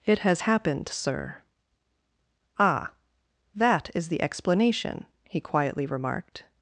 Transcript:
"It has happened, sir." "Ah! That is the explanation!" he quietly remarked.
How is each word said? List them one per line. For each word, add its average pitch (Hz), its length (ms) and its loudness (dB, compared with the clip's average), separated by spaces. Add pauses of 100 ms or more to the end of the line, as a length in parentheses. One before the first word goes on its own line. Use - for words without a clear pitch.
"It 214 140 4
has 180 220 2
happened, 214 500 0
sir." - 480 -6 (1200)
"Ah! 170 340 2 (640)
That 214 400 2
is 165 140 -2
the 170 120 -2
explanation!" - 840 0 (220)
he 160 120 -4
quietly 143 460 -2
remarked. 131 580 -6 (180)